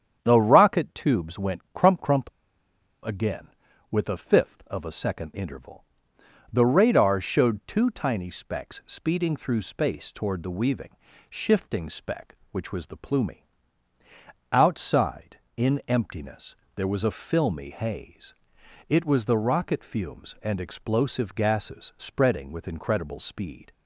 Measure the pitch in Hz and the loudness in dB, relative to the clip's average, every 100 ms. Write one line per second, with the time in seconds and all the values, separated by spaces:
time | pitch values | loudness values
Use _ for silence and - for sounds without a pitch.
0 | _ _ 120 120 107 147 202 - - - | _ _ 4 6 8 8 8 4 -4 -2
1 | 151 113 82 85 98 87 _ - 185 185 | 2 2 0 -4 -4 -4 _ 4 4 4
2 | - 139 - _ _ _ _ _ _ _ | 0 0 0 _ _ _ _ _ _ _
3 | 113 98 107 - - _ _ _ _ 107 | -8 -2 -4 -4 -12 _ _ _ _ -2
4 | - 92 - 190 - _ - 98 80 - | -2 -6 4 4 4 _ -8 -8 -6 -6
5 | 113 - 80 98 95 - - 78 _ _ | -6 -4 -8 -8 -8 -10 -16 -20 _ _
6 | _ _ _ - _ 120 120 147 240 160 | _ _ _ -20 _ 2 4 6 6 6
7 | 98 98 - - 123 107 - 208 240 - | 4 2 0 2 2 0 -4 0 0 -2
8 | 139 107 90 - - 76 - - - - | -4 -2 -6 -12 -8 -8 -8 -18 -16 -6
9 | - 175 170 151 - 117 95 - 147 85 | -4 -2 -2 -2 -2 -2 -2 -2 -2 -2
10 | - - 104 92 90 90 127 123 - _ | -12 -6 -4 -4 -4 -2 -2 -2 -8 _
11 | _ - _ - - 214 - 92 80 - | _ -20 _ -10 0 0 0 -6 -6 -10
12 | - - - - _ 95 - 92 80 80 | -8 -10 -10 -20 _ -8 -6 -8 -8 -16
13 | - 139 98 - _ _ _ _ _ _ | -4 -2 -2 -6 _ _ _ _ _ _
14 | _ - - _ _ 123 160 - - 139 | _ -20 -20 _ _ 4 4 2 0 2
15 | 87 - - - _ - 127 139 - 123 | 0 -4 -20 -20 _ -2 0 0 0 0
16 | 107 - 69 - - - _ - 95 98 | 0 -8 -12 -14 -18 -20 _ -4 -2 0
17 | 107 - - 165 139 76 71 - 113 95 | -2 -4 -2 0 0 -2 -10 -6 -6 -6
18 | - _ - _ _ _ - - _ 160 | -12 _ -20 _ _ _ -20 -20 _ 0
19 | 165 135 104 113 113 156 - 170 - 107 | 2 0 2 0 2 0 -2 -6 -4 -4
20 | 82 65 73 - 107 98 87 - - 110 | -4 -8 -18 -10 -6 -4 -6 -10 -2 0
21 | 139 - 104 - 104 110 - - - _ | 0 -2 -6 0 0 0 -4 -14 -18 _
22 | - - 131 82 67 80 85 82 - 107 | -12 0 2 2 -6 -10 -8 -8 -2 -2
23 | 76 71 - - 87 67 - _ | -2 -10 -10 -8 -10 -10 -20 _